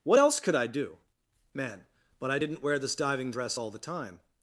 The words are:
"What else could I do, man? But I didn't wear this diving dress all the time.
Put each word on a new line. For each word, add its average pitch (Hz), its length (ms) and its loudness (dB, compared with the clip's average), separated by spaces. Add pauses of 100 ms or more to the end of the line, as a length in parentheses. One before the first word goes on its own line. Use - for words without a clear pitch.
"What 214 160 6
else 285 220 6
could 175 160 0
I 120 120 2
do, 113 320 -6 (540)
man? 117 340 -8 (320)
But 131 120 -4
I 139 80 2
didn't 151 260 -2
wear 147 160 2
this 131 180 -4
diving 139 340 -2
dress 120 280 -4
all 117 140 -6
the 101 80 -12
time. 143 420 -10 (240)